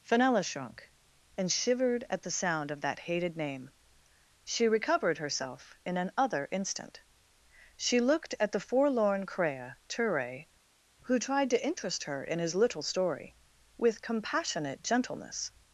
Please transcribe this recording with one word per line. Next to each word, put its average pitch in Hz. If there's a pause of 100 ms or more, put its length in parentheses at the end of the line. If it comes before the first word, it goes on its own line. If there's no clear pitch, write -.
Fenella 240
shrunk - (480)
and 185
shivered 247
at 185
the 175
sound 156
of 147
that 143
hated 170
name. 139 (720)
She -
recovered 220
herself 135
in 180
an 180
other 202
instant. - (720)
She -
looked 277
at 208
the 202
forlorn 226
crea 131 (140)
ture, 147 (560)
who 254
tried 269
to 240
interest 247
her 139
in 170
his 170
little 202
story, 170 (400)
with 226
compassionate 214
gentleness. - (220)